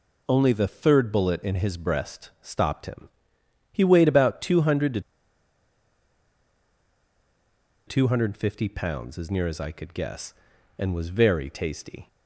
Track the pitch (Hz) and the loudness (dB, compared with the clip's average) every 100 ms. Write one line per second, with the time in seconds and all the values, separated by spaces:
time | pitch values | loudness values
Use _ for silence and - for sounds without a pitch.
0 | _ _ - 131 135 107 101 - 156 143 | _ _ 0 2 4 2 -2 0 4 4
1 | 117 104 90 85 101 95 101 85 85 73 | 4 0 0 0 -2 -2 -4 -4 -4 -4
2 | 69 - - _ - - 82 - - - | -4 -14 -20 _ -12 -2 -2 -2 -10 -14
3 | - _ _ _ _ _ _ - 190 175 | -20 _ _ _ _ _ _ -2 4 6
4 | 156 139 127 - - 175 156 143 143 113 | 6 6 4 0 0 0 2 0 0 -4
5 | - _ _ _ _ _ _ _ _ _ | -8 _ _ _ _ _ _ _ _ _
6 | _ _ _ _ _ _ _ _ _ _ | _ _ _ _ _ _ _ _ _ _
7 | _ _ _ _ _ _ _ _ _ 135 | _ _ _ _ _ _ _ _ _ -2
8 | 127 123 110 98 107 - 107 - 90 71 | 0 0 -2 -2 -6 -4 -8 -6 -6 -6
9 | 60 76 82 95 87 76 76 - 82 - | -10 -12 -4 -2 -2 -4 -10 -10 -12 -8
10 | 78 - - _ _ _ _ - 95 85 | -8 -8 -16 _ _ _ _ -8 -4 -4
11 | 85 92 113 82 67 - 82 71 - - | -6 2 2 2 -4 -8 -8 -8 -14 -20
12 | - _ | -20 _